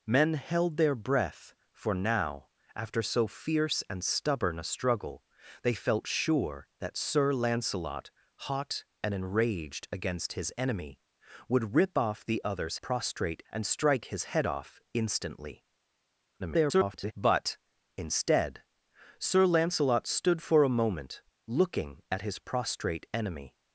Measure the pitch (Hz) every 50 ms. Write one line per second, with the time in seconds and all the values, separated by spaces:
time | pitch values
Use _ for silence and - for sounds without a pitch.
0 | _ 107 117 135 151 160 160 143 - - 170 170 175 175 156 156 160 151 139 117
1 | 101 123 139 127 98 78 - - - - _ _ _ _ _ - - 110 98 92
2 | 95 110 117 107 85 76 73 69 - _ _ _ _ _ - - 113 - - 117
3 | 110 - - 120 113 104 - - - - 156 151 156 156 - - - - 95 92
4 | - - - - _ 151 143 127 - 90 82 85 80 - - - - 127 120 101
5 | - 73 67 - _ _ _ _ - - - - - 123 117 - - 131 110 107
6 | - - - - - - 160 139 92 76 71 69 - _ _ _ 95 90 _ -
7 | - - - 151 139 143 139 127 120 120 117 120 117 - - 92 82 73 69 69
8 | - - _ _ _ _ _ - - - 135 135 143 _ - - - _ _ _
9 | - 107 101 95 92 92 98 110 117 120 104 85 78 76 - - - _ - 95
10 | - 95 90 85 - - - 95 87 - - - 127 131 113 90 80 71 69 _
11 | _ _ _ _ _ - - - - - 120 127 113 104 104 147 190 180 _ 143
12 | 120 107 107 - - - 110 - - 104 98 87 82 80 - - - - 127 120
13 | - - - - 101 85 82 - - _ - 110 107 - - - 151 151 143 123
14 | - - 107 90 - - - 165 135 92 71 71 69 - - - _ _ - 117
15 | 113 107 - - - 82 - - 76 76 65 _ _ _ _ _ _ _ _ _
16 | _ _ _ _ _ _ _ _ 95 82 73 165 156 147 156 190 196 101 - -
17 | - 104 - 101 101 120 92 73 _ - - _ _ _ _ _ _ _ _ -
18 | 87 78 - - - - 156 135 85 73 67 - _ _ _ _ _ _ _ -
19 | - - - _ - - - 185 190 185 170 160 165 175 175 - 147 131 120 113
20 | - - - - - 185 175 165 - - 160 151 147 131 123 117 117 110 95 76
21 | 69 - - - _ _ _ _ _ - 117 147 185 180 - - 80 71 67 76
22 | _ _ 92 95 98 107 - - _ - - 123 120 - - - - 95 82 80
23 | - _ - 117 110 98 82 73 67 67 _ _ _ _